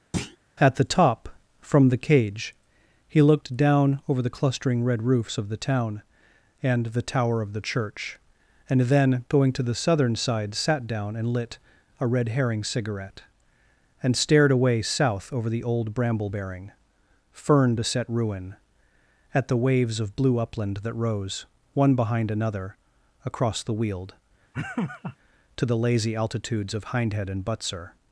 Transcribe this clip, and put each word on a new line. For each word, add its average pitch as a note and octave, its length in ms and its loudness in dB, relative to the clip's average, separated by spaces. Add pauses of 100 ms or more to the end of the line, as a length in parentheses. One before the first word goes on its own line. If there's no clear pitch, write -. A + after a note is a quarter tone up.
(600)
At C#3 140 6
the B2+ 100 2
top, - 440 2 (320)
from C#3 280 6
the B2 80 4
cage, A2 560 0 (540)
he D3+ 160 4
looked C#3+ 340 4
down C#3+ 520 4
over B2+ 120 0
the A#2+ 100 0
clustering B2 560 0
red B2 180 0
roofs A#2+ 340 0
of G#2 140 -6
the A2 80 -6
town A2+ 440 -4 (600)
and A#2+ 240 0
the A#2 160 -2
tower A#2 400 -2
of G2+ 100 -8
the G#2+ 80 -6
church, - 580 -6 (520)
and C3 120 4
then C3 460 2
going C#3 240 4
to C3 100 -4
the A#2+ 120 -2
southern C3+ 420 2
side G#2+ 380 -4
sat B2+ 340 -2
down G#2+ 260 -6
and A2+ 140 -4
lit A#2+ 300 -4 (420)
a C3 60 0
Red A#2+ 240 0
Herring A2+ 340 -2
cigarette, G2+ 600 -8 (760)
and B2+ 140 2
stared D3 340 6
away B2 300 2
south G#2 500 -2
over A#2 200 -4
the A#2 140 -4
old A#2 300 -4
bramble A2 360 -2
bearing, G2 420 -8 (640)
fern C3+ 420 4
beset A#2 340 -2
ruin, G#2 480 -4 (800)
at C3+ 140 0
the C3 80 0
waves A#2+ 440 2
of G#2+ 160 -4
blue C3 220 2
upland G2+ 440 -4
that A#2 140 -6
rose, A2 500 -4 (260)
one C#3 220 4
behind A2+ 360 0
another, G#2 460 -4 (480)
across - 380 -2
the A#2 120 -4
Weald, G2 380 -4 (1400)
to - 100 -2
the A#2 120 0
lazy A2+ 400 0
altitudes A2 580 -4
of G#2 120 -8
Hindhead G#2+ 420 -4
and F#2+ 160 -6
Butser. F#2+ 480 -8 (180)